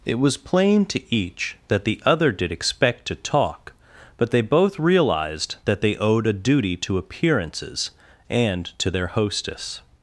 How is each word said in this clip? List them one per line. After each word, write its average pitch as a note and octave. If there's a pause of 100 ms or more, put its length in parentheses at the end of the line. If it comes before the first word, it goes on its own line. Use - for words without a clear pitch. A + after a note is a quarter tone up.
It A2+
was C3
plain G3
to -
each - (100)
that G2+
the G#2+
other D#3
did F2+
expect -
to F2+
talk, - (440)
but A#2
they A#2+
both E3
realized G2+
that G#2
they G#2+
owed A2
a A2
duty G2
to -
appearances - (380)
and G2+ (140)
to F#2
their F2+
hostess. - (220)